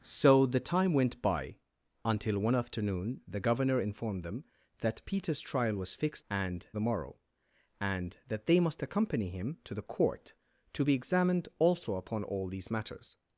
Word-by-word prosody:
So 135 -2 +8
the 130 0 +1
time 180 +5 +2
went 125 -3 +2
by, 85 -10 -1 0.5
until 105 -2 +1
one 115 +5 +3
afternoon 115 -2 -2
the 100 +3 -5
governor 130 +5 +2
informed 105 -3 -4
them 85 - -7 0.3
that 110 0 -2
Peter's 175 -7 -1
trial 120 -8 0
was 95 -2 -4
fixed 155 0 -3
and 95 -3 -3
the 105 - -5
morrow, 105 - -2 0.6
and 95 -3 -3
that 110 -1 -5
they 170 +2 +7
must 165 -4 0
accompany 140 - 0
him 95 - -6
to - - -7
the - - -5
court - - -1 0.4
to 140 - 0
be 140 0 +4
examined 180 +6 +2
also 170 - +3
upon 105 +3 -4
all 95 -2 -4
these 95 +1 -7
matters. 110 -1 -5
115 Hz, 165 wpm, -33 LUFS, 100-140 Hz, 0.6 s, So